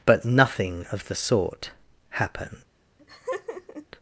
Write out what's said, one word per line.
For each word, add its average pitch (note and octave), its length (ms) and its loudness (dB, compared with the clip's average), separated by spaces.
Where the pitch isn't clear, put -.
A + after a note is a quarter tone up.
But A#2 200 6
nothing A2+ 640 2
of G2+ 160 -8
the F#2 80 -6
sort - 580 -2
happened. - 460 -6